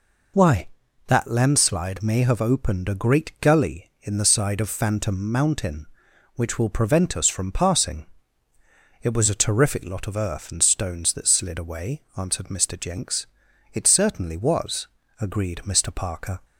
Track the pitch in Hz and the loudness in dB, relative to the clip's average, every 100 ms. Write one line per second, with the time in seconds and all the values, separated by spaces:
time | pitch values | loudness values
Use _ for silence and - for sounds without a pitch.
0 | _ _ _ 196 180 104 - - _ _ | _ _ _ 6 6 6 -2 -20 _ _
1 | - 131 - 120 131 143 - 92 90 95 | 0 0 2 2 4 4 2 0 -6 -4
2 | 107 117 123 113 113 135 - 92 90 98 | 0 2 2 2 2 2 2 0 -2 -2
3 | 117 147 - _ 147 156 95 82 _ _ | 2 2 0 _ 4 4 2 -4 _ _
4 | - 104 104 - 101 101 107 - 110 107 | -4 0 2 2 0 -2 -4 -2 0 0
5 | - 95 104 123 151 147 92 76 76 - | 0 -2 -2 0 0 0 -4 -8 -12 -20
6 | _ _ _ - 117 - 110 - 110 156 | _ _ _ -4 -4 0 0 0 4 4
7 | 180 87 - - 95 - 185 175 - 76 | 2 0 -2 -2 -4 2 2 2 0 -6
8 | - - _ _ _ _ _ _ _ _ | -14 -20 _ _ _ _ _ _ _ _
9 | 120 117 101 101 - 107 143 - - 92 | -2 2 2 2 0 4 2 2 -6 -8
10 | - 104 104 73 - 85 - - 95 87 | -6 -4 -4 -6 -10 0 2 2 -2 -4
11 | 82 - - - 90 82 82 82 92 147 | -4 -2 0 0 0 -8 -8 -8 -6 -8
12 | _ - 92 - 92 95 - 90 87 87 | _ -10 -6 -6 -6 -4 -4 -4 -8 -8
13 | 82 - - _ _ _ _ - - - | -6 -8 -8 _ _ _ _ -2 2 4
14 | 208 - 85 82 123 160 - - - _ | 2 0 -8 -2 -2 -2 -4 -8 -10 _
15 | _ _ 101 104 92 85 98 92 - - | _ _ -4 -2 -4 -6 -2 -2 -2 -6
16 | 90 80 - 92 _ | -6 -8 -8 -8 _